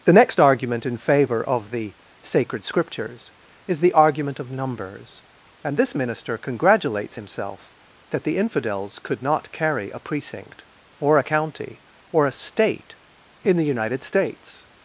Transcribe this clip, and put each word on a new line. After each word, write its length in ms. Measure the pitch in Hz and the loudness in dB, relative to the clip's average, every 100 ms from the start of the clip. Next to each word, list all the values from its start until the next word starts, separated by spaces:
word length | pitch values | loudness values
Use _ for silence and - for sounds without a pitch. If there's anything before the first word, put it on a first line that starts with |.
The 80 | - | 8
next 260 | 185 247 - | 8 6 6
argument 460 | 143 131 123 120 | 4 4 0 -4
in 120 | 123 117 | -4 -4
favor 460 | - 143 135 117 | 2 2 4 0
of 260 | 120 123 104 | 0 -4 -2
the 240 | 117 107 - - _ | -6 -8 -12 -20 _
"sacred 420 | - 160 123 117 | -2 0 0 -6
scriptures" 680 | - - - - 110 120 - _ _ - - | -4 -2 -2 -6 -10 -10 -20 _ _ -18 -6
is 120 | 156 | 0
the 120 | 175 | 4
argument 480 | 165 156 147 143 135 | 6 4 2 -6 -6
of 100 | 127 | -10
numbers; 760 | 131 131 113 95 104 117 - _ _ _ _ | -6 -6 -6 -8 -12 -18 -20 _ _ _ _
and 140 | 147 147 | -4 0
this 180 | 254 | 0
minister 440 | 151 123 113 - 113 | 0 -4 -4 -6 -6
congratulates 800 | - 117 160 208 143 104 110 - | -6 0 4 4 2 -4 -6 -10
himself 560 | 104 - 101 98 - _ _ _ _ | -10 -8 -8 -10 -18 _ _ _ _
that 120 | 143 | -4
the 140 | 156 165 | -2 -2
infidels 640 | 220 147 117 101 101 - | 0 -2 -2 -4 -6 -12
could 240 | - 120 | -8 -4
not 280 | 131 151 - | -2 -2 -4
carry 380 | - 156 135 98 | -4 -2 -2 -6
a 80 | 120 | -10
precinct, 640 | - 151 - 101 98 - - _ _ _ | -6 -6 -6 -12 -14 -20 -20 _ _ _
or 180 | 143 151 | 4 4
a 60 | |
county, 580 | 127 156 156 - - 117 _ _ _ | 4 0 -2 -8 -12 -12 _ _ _
or 140 | 165 143 | 2 2
a 60 | |
state 640 | - - - 220 - - - _ _ _ _ | 0 -4 0 0 0 -10 -20 _ _ _ _
in 120 | 220 175 | 2 2
the 80 | |
United 400 | 151 123 110 135 | 2 0 -2 -4
States. 640 | - 196 147 - - - - _ | -2 0 0 -6 -12 -14 -16 _